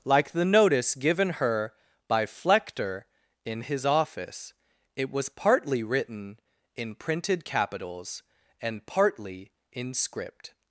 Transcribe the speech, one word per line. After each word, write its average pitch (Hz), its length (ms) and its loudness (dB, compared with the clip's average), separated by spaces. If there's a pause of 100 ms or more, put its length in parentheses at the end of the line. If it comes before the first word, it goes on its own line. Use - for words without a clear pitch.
Like 139 280 4
the 170 140 0
notice 190 500 6
given 165 380 2
her 113 400 0 (340)
by 110 180 2
Flechter 110 760 0 (420)
in 113 160 -6
his 135 240 -4
office, 143 680 -2 (420)
it 135 160 -4
was 139 180 -4
partly 185 540 2
written 110 560 -4 (360)
in 113 200 -10
printed 170 500 -4
capitals 92 800 -4 (380)
and 113 240 -6
partly 101 680 -2 (200)
in 127 220 -8
script. - 600 -8 (160)